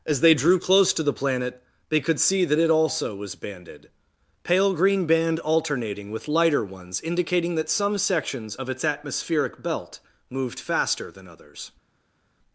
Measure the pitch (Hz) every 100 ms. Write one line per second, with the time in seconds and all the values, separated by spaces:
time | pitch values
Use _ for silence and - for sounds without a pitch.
0 | - 135 165 151 147 185 - 190 190 -
1 | 143 - 135 127 127 - _ _ _ 151
2 | - 156 - 190 165 151 165 160 160 -
3 | 127 101 101 - 104 92 82 76 - _
4 | _ _ _ _ - 180 196 165 196 196
5 | 160 165 165 165 156 160 156 135 113 101
6 | 101 110 - 156 165 143 98 95 90 90
7 | 160 175 175 180 170 165 156 - 202 202
8 | - 175 - 127 110 - 127 131 160 147
9 | 147 - - 156 131 - 175 135 90 -
10 | _ _ _ 131 131 - - 165 131 -
11 | 95 92 92 80 76 76 - _ _ _
12 | _ _ _ _ _